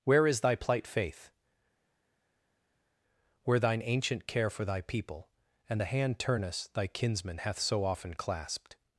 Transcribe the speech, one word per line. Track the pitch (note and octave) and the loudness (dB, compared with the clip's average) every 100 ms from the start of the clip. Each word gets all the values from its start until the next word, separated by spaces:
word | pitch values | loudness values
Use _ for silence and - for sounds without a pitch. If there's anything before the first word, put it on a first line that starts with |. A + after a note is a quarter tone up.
Where | - C#3+ | 6 6
is | D#3 B2+ | 6 4
thy | B2+ | 2
plight | A#2+ - B2 - | 0 0 -2 0
faith? | - F2 - - _ _ _ _ _ _ _ _ _ _ _ _ _ _ _ _ _ _ _ _ _ | -2 -2 -6 -20 _ _ _ _ _ _ _ _ _ _ _ _ _ _ _ _ _ _ _ _ _
Where | - B2 | 2 4
thine | A#2 A2+ | 4 2
ancient | A#2 B2+ - A#2 - | 2 0 0 -4 -2
care | A#2+ G#2+ | 0 0
for | - | 0
thy | G2+ F#2+ | -2 -2
people, | - A2 - D#2 - _ _ _ - | -2 -4 -4 -12 -14 _ _ _ -6
and | A2 | -2
the | |
hand | F2+ C3 C3+ A#2+ | 0 0 0 0
Turnus | - A#2 F#2 - - | 0 0 -2 -6 -6
thy | - G2 | -4 -4
kinsman | - A#2+ G#2 F#2 E2+ | 0 0 0 -4 -6
hath | G#2+ G2 | -6 -4
so | - G#2+ | -2 0
often | F#2+ F#2 F2 E2 | 0 -2 -6 -6
clasped? | - E2+ D#2 - - - _ | -4 -4 -6 -10 -12 -20 _